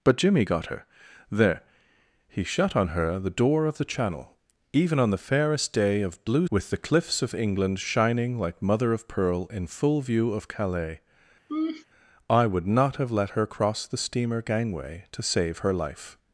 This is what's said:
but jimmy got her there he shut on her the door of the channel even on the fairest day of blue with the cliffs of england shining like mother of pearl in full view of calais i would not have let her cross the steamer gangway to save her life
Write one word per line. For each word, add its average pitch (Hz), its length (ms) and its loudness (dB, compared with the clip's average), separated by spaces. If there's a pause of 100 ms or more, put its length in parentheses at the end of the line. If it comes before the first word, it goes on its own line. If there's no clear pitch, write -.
but 127 140 6
jimmy 175 280 4
got 85 220 -2
her - 180 -10 (440)
there 104 340 2 (640)
he - 160 -6
shut 185 320 0
on 95 140 4
her 82 300 0
the 95 100 -2
door 143 360 2
of 151 120 -2
the 143 80 -2
channel 90 500 -6 (380)
even 160 240 2
on 120 140 4
the 95 160 -2
fairest 147 460 0
day 101 280 2
of 92 240 -6
blue 147 240 2
with 98 200 0
the - 120 -2
cliffs - 400 0
of 127 120 -4
england 95 460 0
shining 120 580 0
like 87 240 -4
mother 110 320 2
of 110 120 -4
pearl 90 420 0
in 92 200 -6
full 147 320 0
view 117 320 0
of 104 160 -6
calais 87 540 -4 (1300)
i 117 160 4
would 92 220 0
not 127 300 2
have 127 140 -4
let 101 200 0
her 107 180 -2
cross - 400 -2
the - 100 -8
steamer 117 440 -4
gangway 92 720 -4
to - 100 -10
save 85 360 0
her 98 140 0
life 80 440 -6 (180)